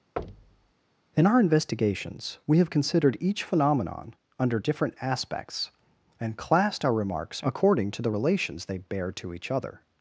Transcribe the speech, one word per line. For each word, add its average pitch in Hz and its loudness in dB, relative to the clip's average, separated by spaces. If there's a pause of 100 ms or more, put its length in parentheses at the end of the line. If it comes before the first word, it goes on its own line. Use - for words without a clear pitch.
(1160)
In 151 6
our 233 6
investigations 113 0
we 151 4
have 175 4
considered 147 2
each 190 -2
phenomenon 135 0 (240)
under 120 2
different 143 -2
aspects, - -6 (480)
and 110 -4
classed 196 2
our 127 2
remarks 95 -4
according 135 2
to - -8
the 117 0
relations 107 -2
they 95 -6
bear 95 -6
to 90 -10
each - -12
other. 120 -6 (180)